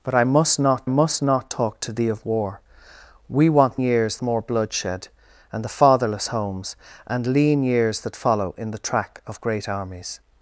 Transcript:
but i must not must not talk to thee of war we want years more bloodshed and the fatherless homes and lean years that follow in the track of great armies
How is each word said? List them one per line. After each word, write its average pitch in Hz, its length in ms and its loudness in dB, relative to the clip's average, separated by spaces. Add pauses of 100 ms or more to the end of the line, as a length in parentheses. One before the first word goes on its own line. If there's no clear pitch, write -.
but 135 120 -4
i 120 80 6
must 143 360 2
not 135 280 2
must 147 360 0
not 135 280 0
talk 110 320 -4
to 113 100 -8
thee 117 160 -2
of 107 160 -4
war 107 380 -4 (640)
we 151 220 4
want 139 300 4
years 117 420 2
more 117 200 -2
bloodshed 107 640 -4 (440)
and 110 120 -6
the 110 60 -8
fatherless 123 580 4
homes 101 480 -6 (320)
and 120 200 -4
lean 143 360 2
years 117 380 0
that - 160 -10
follow 104 400 0
in 110 140 -8
the 107 80 -10
track - 460 -4
of - 160 -14
great 110 280 -4
armies 92 500 -8 (220)